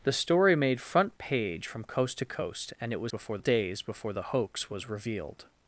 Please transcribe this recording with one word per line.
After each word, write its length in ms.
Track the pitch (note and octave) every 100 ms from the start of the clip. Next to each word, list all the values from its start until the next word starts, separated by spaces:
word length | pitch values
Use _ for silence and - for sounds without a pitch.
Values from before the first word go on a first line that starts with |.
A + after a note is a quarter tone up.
The 100 | -
story 420 | B2+ - E3+ G3
made 260 | D#3+ C3+ B2
front 380 | - F3 G3 -
page 480 | - C3+ G#2 E2 -
from 160 | A#2
coast 340 | - - B2+ -
to 80 |
coast 480 | B2+ - F2 - - -
and 100 | A#2
it 80 | A2
was 140 | A2+
before 320 | A2 - G#2
days 460 | - A#2+ F#2+ F#2+
before 320 | - G#2+ G#2+
the 140 | G2 F2+
hoax 420 | C3 G2+ - -
was 180 | G2+ A2+
revealed. 560 | G#2 A2+ G#2 D2 - - _